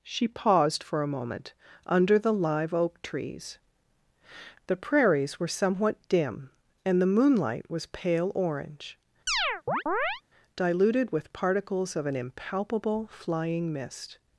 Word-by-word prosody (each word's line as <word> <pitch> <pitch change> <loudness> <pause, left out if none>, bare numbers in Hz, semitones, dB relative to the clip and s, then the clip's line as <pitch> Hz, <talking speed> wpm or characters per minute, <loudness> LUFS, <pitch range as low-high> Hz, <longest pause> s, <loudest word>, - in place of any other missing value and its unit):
She 240 - -1
paused 190 -9 +3
for 155 -3 -2
a 145 0 -3
moment 120 -6 -7 0.3
under 180 +4 +5
the 220 +1 +2
live 160 -4 0
oak 170 0 0
trees. - - -8 1.1
The 185 - +1
prairies 185 - +3
were 170 - -2
somewhat 195 +5 +1
dim, 150 -6 0 0.3
and 185 -1 +3
the 185 +1 +4
moonlight 240 - +3
was 165 -2 -5
pale 175 +1 -1
orange, 155 -4 -5 1.6
diluted 200 +8 +2
with 155 -1 -3
particles 185 -1 -1
of 155 -2 -3
an 140 -2 -2
impalpable, 205 - -4
flying 165 -2 -3
mist. 135 -5 -9
180 Hz, 120 wpm, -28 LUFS, 155-200 Hz, 1.6 s, under